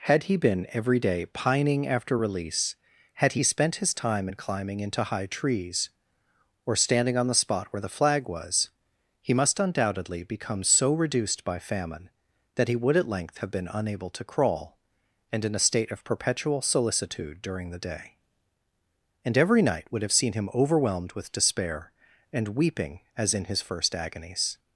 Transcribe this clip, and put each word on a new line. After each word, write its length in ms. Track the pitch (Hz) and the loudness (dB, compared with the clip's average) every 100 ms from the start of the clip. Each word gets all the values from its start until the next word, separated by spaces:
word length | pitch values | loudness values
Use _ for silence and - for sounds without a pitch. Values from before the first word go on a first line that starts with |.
Had 180 | - 156 | 4 4
he 140 | - 196 | 4 2
been 280 | 127 92 92 | 4 2 -2
every 260 | 117 117 123 | -2 2 4
day 280 | 107 87 82 | 4 0 -4
pining 580 | - 131 135 143 143 | -2 2 2 2 2
after 320 | 139 123 - 120 | 0 -2 0 0
release, 600 | 110 95 82 - - - _ _ _ - | 0 -2 -4 -4 -4 -6 _ _ _ 2
had 180 | 139 | 2
he 100 | 127 | 4
spent 400 | 135 - 156 - | 0 2 0 0
his 100 | 196 | -4
time 360 | - 120 104 95 | -2 0 0 -2
in 80 | |
climbing 460 | 90 - 98 98 101 | -6 -6 -4 -4 -4
into 220 | 101 110 | -4 -2
high 220 | 107 104 | -2 -2
trees, 640 | 98 - 139 113 90 85 - _ _ _ _ _ _ _ - | -4 -4 -2 -2 -2 -6 -6 _ _ _ _ _ _ _ -2
or 100 | 107 | 0
standing 400 | - 120 123 123 | 4 4 4 2
on 120 | 123 | 2
the 120 | 120 | 2
spot 320 | - 98 95 | 0 -2 -2
where 80 | 101 | -6
the 160 | 101 - | -6 2
flag 320 | 147 147 113 | 2 2 -2
was, 400 | 85 87 - - _ _ _ _ _ | -8 -2 -2 -2 _ _ _ _ _
he 100 | - | 0
must 260 | 127 139 - | 4 4 2
undoubtedly 640 | 190 165 110 92 87 87 | 0 2 2 0 -6 -8
become 400 | 85 110 - 101 | -6 -8 -6 -2
so 300 | 92 - 135 | 2 4 4
reduced 500 | 160 160 131 104 - | 2 2 0 0 -4
by 160 | - 90 | -4 -6
famine, 520 | - 101 85 82 92 _ _ _ _ - | -4 -4 -4 -10 -14 _ _ _ _ -2
that 120 | 120 | 0
he 60 | |
would 200 | 120 123 | 2 4
at 140 | 165 110 | 2 2
length 300 | 98 85 - | -4 -4 -8
have 120 | 98 | -6
been 180 | 95 90 | -4 -4
unable 420 | 107 107 101 92 | -4 -4 -4 -8
to 140 | - | -10
crawl, 520 | - - 127 80 - _ _ _ _ _ _ | -6 2 2 2 -6 _ _ _ _ _ _
and 120 | 113 | -4
in 100 | 107 | -2
a 120 | 104 - | 0 2
state 240 | 120 110 | 2 -2
of 140 | 107 | -8
perpetual 560 | - 110 - 120 151 143 | -4 -2 0 -2 -2 -2
solicitude 800 | - 139 117 - 92 - 80 80 | 0 0 2 0 -4 -8 -10 -10
during 300 | 98 92 87 | -8 -6 -6
the 80 | 87 | -8
day; 380 | 90 78 - _ _ _ _ _ _ _ _ _ _ _ | -8 -8 -12 _ _ _ _ _ _ _ _ _ _ _
and 100 | 127 | 0
every 280 | 113 175 233 | 4 6 6
night 280 | 143 82 - | 6 2 -4
would 120 | 113 | -4
have 100 | 101 | 2
seen 200 | - 123 | 2 2
him 180 | 104 98 | -2 -2
overwhelmed 600 | 120 139 165 127 90 87 | 2 4 4 4 0 -4
with 200 | 104 - | -10 -8
despair, 580 | - - - 87 76 - _ _ _ _ | 0 0 0 -4 -4 -10 _ _ _ _
and 180 | 135 104 | -4 -2
weeping 520 | 110 165 - 76 82 _ - | 0 0 0 -6 -8 _ -4
as 160 | 104 | -2
in 120 | 104 | 0
his 180 | 95 98 | -2 -6
first 320 | - 87 - | -4 -4 -2
agonies. 640 | 87 82 82 82 90 - - _ | -2 -6 -10 -12 -6 -6 -6 _